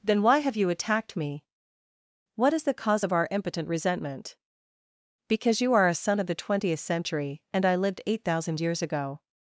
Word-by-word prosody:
"Then 205 Hz, 0 st, +3 dB
why 245 Hz, +7 st, +7 dB
have 275 Hz, -4 st, -1 dB
you 200 Hz, -4 st, +2 dB
attacked 215 Hz, +6 st, -1 dB
me? 145 Hz, -3 st, -5 dB, 0.9 s
What 260 Hz, +6 st, +4 dB
is 320 Hz, -1 st, 0 dB
the 275 Hz, -, +1 dB
cause 210 Hz, -4 st, +1 dB
of 195 Hz, -, -1 dB
our 170 Hz, -2 st, +3 dB
impotent 175 Hz, -5 st, -3 dB
resentment?" 165 Hz, -5 st, -3 dB, 0.9 s
"Because 225 Hz, +1 st, +2 dB
you 250 Hz, 0 st, +3 dB
are 195 Hz, -5 st, +7 dB
a 170 Hz, -, +2 dB
son 205 Hz, +6 st, 0 dB
of 190 Hz, -, -2 dB
the 175 Hz, -, -2 dB
twentieth 195 Hz, -5 st, -1 dB
century, 160 Hz, -4 st, -4 dB
and 190 Hz, -1 st, +1 dB
I 180 Hz, -1 st, +5 dB
lived 195 Hz, +1 st, -1 dB
eight 220 Hz, +2 st, -2 dB
thousand 165 Hz, -2 st, -1 dB
years 170 Hz, +1 st, -1 dB
ago. 145 Hz, -2 st, -4 dB
185 Hz, 190 wpm, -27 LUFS, 165-215 Hz, 0.9 s, why